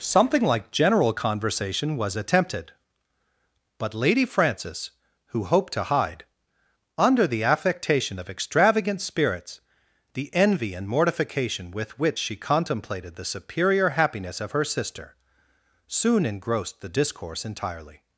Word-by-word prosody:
Something 285 +6 +4
like - - +1
general 200 - +4
conversation 110 +6 -2
was 105 -6 -3
attempted. 180 - 0 1.1
But 110 0 -5
Lady 175 - +3
Frances, - - -1 0.4
who - - -4
hoped - - +2
to - - -1
hide, - - -1 0.7
under 240 -7 +5
the 115 -6 -2
affectation 150 - +1
of 90 0 -10
extravagant 205 - +3
spirits, 155 - -2 0.5
the 135 +2 -6
envy 180 - +3
and 95 +2 -9
mortification 135 - 0
with 110 +7 -8
which 160 0 +1
she 110 - -3
contemplated 105 - -2
the - - -11
superior 190 +2 +1
happiness 115 - -1
of 105 -1 -8
her 145 +1 +2
sister, 150 +1 -5 0.7
soon 225 -6 +3
engrossed 105 - -4
the 100 - -11
discourse 85 - -3
entirely. 80 -8 -9
130 Hz, 125 wpm, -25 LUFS, -, 1.1 s, under